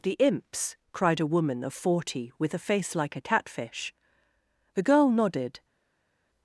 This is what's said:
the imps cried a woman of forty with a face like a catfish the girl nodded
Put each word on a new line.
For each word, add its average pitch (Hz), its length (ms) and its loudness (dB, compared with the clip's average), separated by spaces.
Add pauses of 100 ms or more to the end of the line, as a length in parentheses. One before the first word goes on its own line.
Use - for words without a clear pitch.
the 190 100 -2
imps - 640 0 (160)
cried 165 260 2
a 160 80 0
woman 147 360 0
of 131 120 -6
forty 160 640 -2
with 156 160 -2
a 170 100 -8
face 202 300 -2
like 147 200 -2
a 135 60 -10
catfish - 720 -4 (800)
the 196 80 -2
girl 277 300 6
nodded 185 480 0 (840)